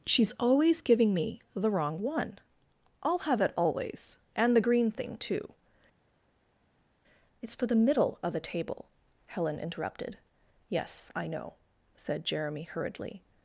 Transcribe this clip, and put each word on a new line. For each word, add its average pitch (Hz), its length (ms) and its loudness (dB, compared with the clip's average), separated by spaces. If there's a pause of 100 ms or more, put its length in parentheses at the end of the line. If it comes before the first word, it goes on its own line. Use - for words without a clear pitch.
She's - 340 4
always 285 420 4
giving 220 320 6
me 170 280 -2 (120)
the 208 180 0
wrong 160 300 -2
one. 226 380 -4 (640)
I'll 349 160 0
have 247 220 0
it - 160 2
always, - 640 -2 (160)
and 240 200 2
the 226 60 6
green 240 300 2
thing - 260 -6
too." - 360 -4 (1900)
"It's 226 120 -4
for - 120 -2
the 226 100 0
middle 226 460 4
of 175 100 -2
the 160 80 -2
table," - 460 -6 (400)
Helen 156 340 -4
interrupted. - 580 -8 (500)
"Yes, - 460 0
I 170 120 -6
know," - 280 -8 (420)
said 151 280 -6
Jeremy 151 400 -4
hurriedly. - 580 -8 (220)